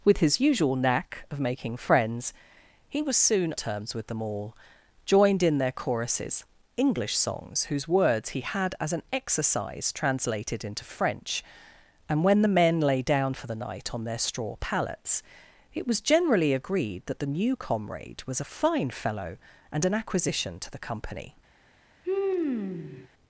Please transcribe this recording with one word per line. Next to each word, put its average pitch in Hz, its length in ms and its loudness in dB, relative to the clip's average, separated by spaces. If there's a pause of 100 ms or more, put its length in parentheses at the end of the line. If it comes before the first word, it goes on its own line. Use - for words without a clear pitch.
With 202 140 8
his 151 220 4
usual 226 360 4
knack 131 540 0
of 143 100 -8
making 131 380 -4
friends, 117 560 2 (540)
he 294 160 -4
was 285 140 0
soon 185 380 2
terms 104 380 -6
with 113 140 -6
them 113 120 -6
all, 107 360 -6 (500)
joined 196 380 6
in 151 140 4
their 131 140 0
choruses, - 720 -4 (340)
English 185 400 0
songs - 460 -4
whose 143 240 -4
words 160 420 2
he 127 120 -4
had 190 380 -4
as 151 120 -4
an 170 100 -2 (100)
exercise - 800 -2
translated 120 720 -2
into 101 200 -8
French, - 580 -4 (680)
and 151 160 2
when 202 180 6
the 214 60 6
men 170 340 6
lay 139 200 4
down 135 320 2
for - 140 -8
the 117 100 -6
night 110 380 -8
on 113 100 -4
their 113 140 -4
straw 113 420 -4
pallets - 600 -4 (500)
it - 140 -4
was 233 140 0
generally 269 520 4
agreed 131 540 -2
that - 140 -6
the 147 60 -2
new 185 280 0
comrade 107 720 -6
was 131 140 -6
a 143 100 -10
fine 294 400 2
fellow 104 460 -4 (340)
and 151 140 0
an 185 100 2
acquisition 175 640 -2
to - 140 -12
the - 80 -12
company. - 560 -8 (1900)